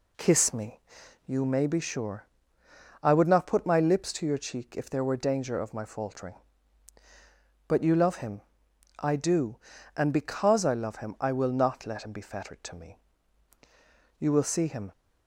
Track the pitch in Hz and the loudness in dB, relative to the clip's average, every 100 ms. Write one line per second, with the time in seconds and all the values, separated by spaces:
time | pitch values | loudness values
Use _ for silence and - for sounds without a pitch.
0 | _ - - 160 - 117 107 - _ - | _ -2 4 4 4 -2 -10 -14 _ -20
1 | - _ - 131 135 131 147 165 - 139 | -20 _ -6 -2 0 2 2 0 -4 -6
2 | 107 101 _ _ _ _ _ - - - | -6 -8 _ _ _ _ _ -20 -20 -2
3 | 151 151 170 185 - 214 190 165 160 190 | 4 4 6 4 4 -2 2 2 4 2
4 | - - 156 139 - 127 120 - - 135 | 0 -6 -2 -4 -4 -10 -8 -10 -6 -2
5 | 131 131 139 135 131 113 107 113 107 - | -2 0 0 0 -2 -4 -4 -8 -10 -8
6 | 107 - 90 - _ _ _ _ - _ | -8 -8 -16 -16 _ _ _ _ -20 _
7 | _ - - _ _ _ _ 156 160 165 | _ -20 -20 _ _ _ _ 2 4 4
8 | 175 - 117 104 _ _ _ _ _ - | 2 0 -10 -10 _ _ _ _ _ -6
9 | 147 147 160 175 117 113 - - - - | -2 0 2 2 0 -8 -20 -20 -12 -2
10 | 147 147 - - 202 220 175 120 110 - | 0 0 -4 0 2 4 2 0 -4 -6
11 | 107 - 135 131 131 127 127 - 113 107 | -12 -4 -2 0 0 2 2 0 -10 -10
12 | 107 104 - 101 92 - - 87 82 - | -10 -14 -10 -12 -12 -14 -16 -16 -18 -20
13 | _ _ _ _ _ _ _ _ _ _ | _ _ _ _ _ _ _ _ _ _
14 | _ _ 151 147 139 - 160 123 98 _ | _ _ 2 2 2 -2 -2 -4 -10 _
15 | _ _ | _ _